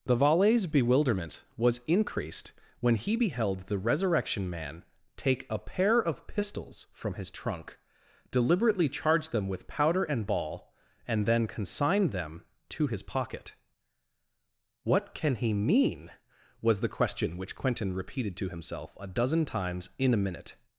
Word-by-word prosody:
The 125 -1 +4
valet's 185 - +5
bewilderment 125 - +2
was 120 +1 +2
increased 165 - -1 0.3
when 120 -1 +4
he 115 - -1
beheld 120 - 0
the 100 +1 -3
Resurrection 120 - +1
Man 80 -1 -8 0.3
take 130 0 0
a - - -1
pair 210 +6 +2
of 165 - -2
pistols 205 0 -3
from - - -5
his - - -3
trunk, - - -6 0.5
deliberately 175 - +3
charge 155 +3 +2
them 105 -7 -1
with 95 - -6
powder 160 +6 +2
and 125 -9 -2
ball, 90 -7 -3 0.4
and 105 -2 0
then 115 0 +3
consign 145 - +2
them 85 -4 -6 0.2
to 150 -3 0
his 105 -5 -3
pocket. - - -5 1.3
"What - - +1
can 145 -6 0
he 115 -2 0
mean?" 100 - +2 0.5
was 115 -3 +3
the - - -2
question 85 - 0
which 95 +1 -5
Quentin 115 -8 -1
repeated 100 +1 -4
to 95 -1 -2
himself 85 -1 -6
a 100 - -9
dozen 130 - +1
times 90 -6 -3
in 130 -2 +3
a 105 -4 +2
minute. 95 -3 -5
120 Hz, 145 wpm, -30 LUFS, 95-155 Hz, 1.3 s, valet's